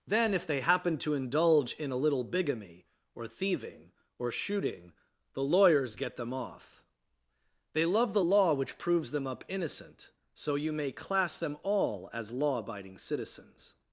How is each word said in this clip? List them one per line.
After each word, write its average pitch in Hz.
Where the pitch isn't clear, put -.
Then 214
if 185
they 139
happen 170
to 151
indulge 143
in 143
a 127
little 139
bigamy, 110
or 117
thieving, 110
or 123
shooting, 113
the 135
lawyers 143
get 127
them 120
off. 113
They 160
love 202
the 180
law 180
which 135
proves 165
them 139
up 127
innocent, 165
so -
you 151
may 147
class 190
them 147
all 139
as 110
law 135
abiding 98
citizens. -